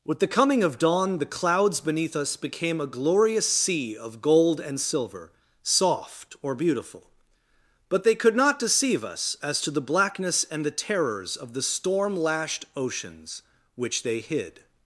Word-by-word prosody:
With 155 +1 -4
the 195 - +3
coming 270 +1 +4
of 150 -9 0
dawn 180 +2 +2
the 145 - -2
clouds 185 +3 +1
beneath 160 0 -3
us 145 -1 -1
became 160 +2 -4
a 145 - -4
glorious 195 - +2
sea 155 - +1
of 115 0 -14
gold 160 +1 +4
and 145 -4 -5
silver, - - -4 0.3
soft - - +1
or 135 -1 -4
beautiful; 165 +7 -3 0.8
but 190 +1 0
they 225 0 +5
could 225 +1 +4
not 280 +3 +4
deceive 245 +2 +3
us - - -3
as 145 0 -1
to 160 - -2
the 150 0 -2
blackness 185 +4 +1
and 155 -1 -6
the 150 - -1
terrors 105 - -3
of 120 -3 -15
the 135 - -6
storm 195 +8 0
lashed 160 -2 -2
oceans 85 - -7 0.3
which 120 -2 -2
they 115 - -3
hid. 110 - -6
160 Hz, 165 wpm, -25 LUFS, 140-195 Hz, 0.8 s, they